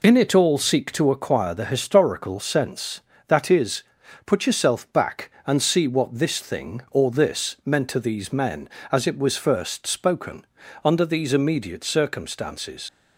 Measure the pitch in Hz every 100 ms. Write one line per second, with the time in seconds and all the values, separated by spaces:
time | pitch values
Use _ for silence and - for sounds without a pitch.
0 | 202 247 214 190 175 143 - 151 - -
1 | 147 135 - 131 90 90 107 127 - 202
2 | 156 90 - 95 - 160 104 92 - -
3 | _ _ _ 151 - 180 104 - _ _
4 | - - - 202 - - 139 117 - 156
5 | 101 - - - - 139 - 185 143 127
6 | 117 117 156 - - 80 67 120 - 139
7 | 131 123 123 - - - - 143 131 131
8 | 113 107 95 131 127 73 69 - - 135
9 | 143 143 139 - 156 107 - - - -
10 | 185 170 - - _ _ - - 151 165
11 | 165 160 147 139 143 156 92 87 - 160
12 | 147 - 101 - - - - 69 - _
13 | _